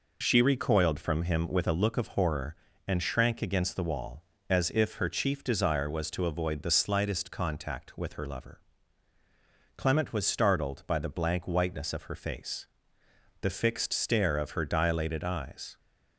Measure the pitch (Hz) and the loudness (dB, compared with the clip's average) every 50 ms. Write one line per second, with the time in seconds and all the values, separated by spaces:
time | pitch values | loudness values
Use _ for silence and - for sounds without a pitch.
0 | _ _ _ _ - - - 120 120 139 139 135 - - 113 98 90 82 78 76 | _ _ _ _ -2 4 4 4 6 4 2 0 2 2 4 4 4 4 2 0
1 | - - 78 78 85 82 82 80 82 - 78 92 85 90 80 85 101 113 - - | 0 0 0 0 2 2 2 0 0 0 0 0 2 2 2 2 2 0 0 -2
2 | 110 - - - 92 82 78 71 65 73 78 _ _ _ _ _ _ - 95 90 | -4 -2 0 0 2 2 2 -2 -4 -6 -10 _ _ _ _ _ _ -2 -2 0
3 | - - - 120 117 120 117 - 117 90 92 92 90 - - - 87 82 76 65 | 0 -2 0 2 2 2 0 -2 -4 0 0 0 0 0 -2 -2 -2 -2 -2 -4
4 | 58 57 62 - _ _ _ _ _ _ 95 90 85 - - 110 110 104 - - | -4 -8 -10 -14 _ _ _ _ _ _ 2 2 2 2 2 2 2 2 0 -2
5 | 92 87 - - - 135 139 - - - 113 87 95 82 78 71 73 73 76 80 | -2 -2 -2 0 0 -2 -2 0 0 -2 0 2 2 2 2 2 0 0 -2 -2
6 | 78 - - - 90 85 76 85 80 80 78 73 - 85 - - - - 101 101 | -4 -4 -2 0 0 0 0 0 0 0 0 -2 -2 0 0 0 0 0 0 0
7 | 101 101 98 - - - - - 92 80 76 73 - - 69 64 - - - - | 0 0 -2 -4 -6 -8 -4 -4 -2 -2 -2 -4 -4 -6 -6 -6 -8 -14 -8 -6
8 | 85 82 - - 76 71 69 65 - 64 - - _ _ _ _ _ _ _ _ | -6 -6 -4 -6 -6 -6 -6 -8 -10 -12 -18 -20 _ _ _ _ _ _ _ _
9 | _ _ _ _ _ _ _ _ _ _ _ _ _ _ _ - - 135 135 156 | _ _ _ _ _ _ _ _ _ _ _ _ _ _ _ -2 0 2 2 2
10 | 147 - - 107 92 - - - 117 101 95 78 76 69 69 - - - 85 78 | 0 0 -2 -2 0 -2 0 4 4 4 4 4 2 -2 -4 -8 -2 -2 0 0
11 | 73 78 - 90 82 82 87 90 - - 87 90 90 92 85 - 80 - - 85 | 0 -2 -2 0 0 2 2 0 -2 0 2 2 2 0 -2 -6 -6 -6 -6 -8
12 | - - 82 - - 78 65 - - - - - - _ _ _ _ _ _ _ | -6 -8 -10 -6 -6 -6 -8 -6 -8 -10 -10 -10 -12 _ _ _ _ _ _ _
13 | _ _ _ _ _ _ _ _ - 95 - - - 117 117 - - - - - | _ _ _ _ _ _ _ _ -4 -4 -2 2 0 0 0 0 -6 -4 -4 -4
14 | - - 120 110 98 85 73 73 73 - - 87 78 71 85 80 82 85 82 82 | 0 0 2 2 4 2 2 0 -2 -2 -2 -4 -2 0 2 2 2 2 2 0
15 | 80 80 80 76 85 90 92 80 67 67 - - - - - _ _ _ _ _ | 0 -2 -2 -2 -2 -4 -4 -4 -6 -8 -10 -14 -14 -14 -16 _ _ _ _ _
16 | _ _ _ | _ _ _